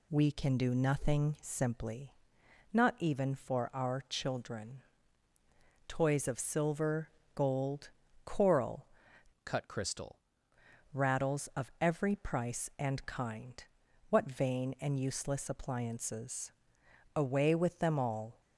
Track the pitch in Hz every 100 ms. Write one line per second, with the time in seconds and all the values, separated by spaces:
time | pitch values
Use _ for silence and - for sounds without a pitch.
0 | _ 147 151 - 143 127 127 123 135 139
1 | - 147 147 151 - - 123 117 110 113
2 | 139 _ _ _ - - - 226 240 -
3 | 165 135 135 139 - 127 120 135 127 131
4 | - - 139 131 - 117 107 131 _ _
5 | _ _ _ _ _ _ - _ - -
6 | 160 147 139 120 - 156 151 147 156 156
7 | 160 _ _ - 139 131 135 143 - _
8 | _ - - - 196 151 113 113 - -
9 | - - - _ - 120 - - 98 -
10 | 60 - _ _ _ _ - - _ 135
11 | 135 131 135 143 - - 123 - 170 165
12 | 202 202 - 139 120 120 - - 139 135
13 | - - 120 110 123 - - _ _ _
14 | - 214 139 127 131 127 131 - 143 139
15 | 135 - - 139 - 131 - 123 120 117
16 | - 110 120 - - _ _ _ - -
17 | - 156 135 139 147 165 175 - 165 151
18 | 123 110 110 - _